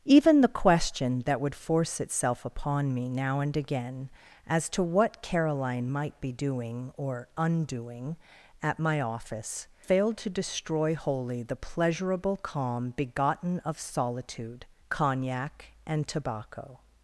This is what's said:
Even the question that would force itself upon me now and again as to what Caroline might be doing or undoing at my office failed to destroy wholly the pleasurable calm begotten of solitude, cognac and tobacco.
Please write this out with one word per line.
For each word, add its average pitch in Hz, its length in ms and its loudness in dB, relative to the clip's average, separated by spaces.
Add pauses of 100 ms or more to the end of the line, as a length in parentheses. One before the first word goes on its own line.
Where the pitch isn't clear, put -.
Even 294 360 10
the - 200 4
question 135 640 4
that 139 120 2
would 139 140 0
force - 480 0
itself 131 420 0
upon 143 480 -2
me 123 160 -2
now 135 320 -2
and 143 160 -2
again 131 540 -4 (380)
as 165 220 0
to - 120 -2
what 185 400 2
Caroline 135 720 0
might 143 320 -6
be - 120 -6
doing 127 640 -4
or 131 400 -6
undoing 135 800 -2 (440)
at 151 160 0
my 156 220 0
office 113 680 -6 (100)
failed 202 400 2
to - 120 -6
destroy 160 680 -2
wholly 123 480 -4
the 120 120 -6
pleasurable 180 800 -2
calm 123 640 -4
begotten 147 640 -2
of 156 180 -6
solitude, 123 880 -6 (240)
cognac 131 840 -2 (160)
and 151 200 -2
tobacco. 120 720 -8 (240)